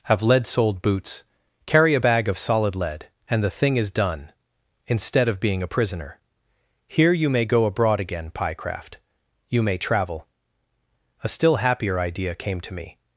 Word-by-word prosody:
Have 110 -2 +2
lead 125 +1 +4
soled 110 -6 +2
boots, 100 -2 -2 0.4
carry 155 0 +5
a 140 - +3
bag 115 -3 +2
of 95 -1 -1
solid 110 -3 +2
lead, 85 -5 -6 0.2
and 110 -2 0
the 100 - +1
thing 140 +7 0
is 110 -4 0
done! 90 -9 -3 0.6
Instead 120 +2 +2
of 100 -5 -2
being 95 -3 -1
a 90 - -5
prisoner 90 - -3 0.7
here 165 +2 +4
you 160 -4 +1
may 125 -4 +1
go 115 0 +2
abroad 105 0 +1
again, 85 -4 -7
Pyecraft; - - -7 0.5
you 120 -1 +1
may 100 -4 0
travel" 90 - -2 1.0
A - - -3
still 160 -3 +4
happier 115 -7 0
idea 90 0 -4
came 90 0 -6
to 95 - -10
me. 85 -2 -13
105 Hz, 170 wpm, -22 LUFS, 95-120 Hz, 1.0 s, carry